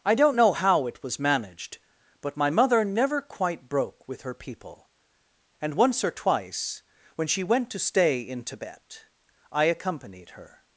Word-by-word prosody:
I 210 +3 +4
don't 290 0 +5
know 225 -6 +6
how 185 -7 +3
it 120 - -9
was 130 +1 -5
managed, 130 -11 -2 0.4
but 145 0 -7
my 145 0 +1
mother 235 - +4
never 260 +9 0
quite 180 - -5
broke 140 -1 -3
with 130 - -10
her 125 -2 -7
people, - - -15 0.7
and 150 -1 -4
once 250 - +3
or - - +1
twice, - - -2 0.3
when 160 - -2
she 190 +5 +1
went 235 +6 +1
to 195 - -6
stay 170 -9 +3
in 125 0 -9
Tibet, - - -12 0.5
I 150 +1 +2
accompanied 155 - -3
her. - - -20
170 Hz, 165 wpm, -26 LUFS, 135-225 Hz, 0.7 s, know